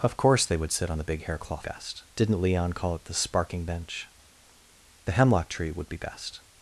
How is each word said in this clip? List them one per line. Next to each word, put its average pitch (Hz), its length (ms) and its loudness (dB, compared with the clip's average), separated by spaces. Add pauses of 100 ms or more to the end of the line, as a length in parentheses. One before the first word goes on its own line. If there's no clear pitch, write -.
Of - 160 0
course 131 280 6
they 85 120 0
would 80 140 -2
sit - 180 -2
on 80 80 -2
the 78 60 -2
big 78 220 -4
haircloth - 420 -6
best. - 420 -10 (140)
Didn't 104 240 2
Leon 90 320 2
call 87 240 -2
it - 80 -12
the 87 100 -10
"sparking 87 500 -2
bench"? 85 440 -8 (960)
The 101 80 -2
hemlock 117 380 6
tree 80 200 -4
would 80 180 -8
be 82 100 -8
best. - 420 -10 (220)